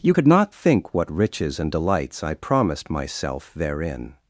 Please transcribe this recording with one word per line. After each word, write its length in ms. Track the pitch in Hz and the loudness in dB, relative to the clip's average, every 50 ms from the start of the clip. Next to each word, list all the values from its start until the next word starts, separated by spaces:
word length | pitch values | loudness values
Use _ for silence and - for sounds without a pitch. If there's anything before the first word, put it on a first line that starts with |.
| - | 4
You 120 | 170 | 4
could 160 | 180 180 143 | 4 6 6
not 260 | 143 170 190 208 202 | 6 6 6 4 2
think 420 | - - - 180 143 95 - - - | -4 0 2 4 4 4 2 0 -2
what 160 | 87 85 - | -2 -2 -2
riches 480 | 76 82 107 107 - - 85 76 69 | 0 0 0 0 0 -4 -4 -4 -4
and 140 | - 80 78 | -4 -4 -2
delights 500 | 80 80 80 92 98 85 69 65 - - | -2 -2 0 0 0 0 -2 -6 -8 -8
I 120 | - 78 78 | -6 -6 -6
promised 560 | - - - 135 135 120 87 73 - - - | -8 -2 0 0 2 2 0 -2 -6 -6 -6
myself 640 | 80 73 67 67 - - - 69 67 67 - - _ | -6 -6 -6 -8 -8 -8 -6 -6 -6 -8 -12 -14 _
therein. 600 | 78 82 73 73 73 82 82 69 62 60 58 67 _ _ | -6 -4 -4 -4 -4 -6 -6 -6 -8 -12 -14 -16 _ _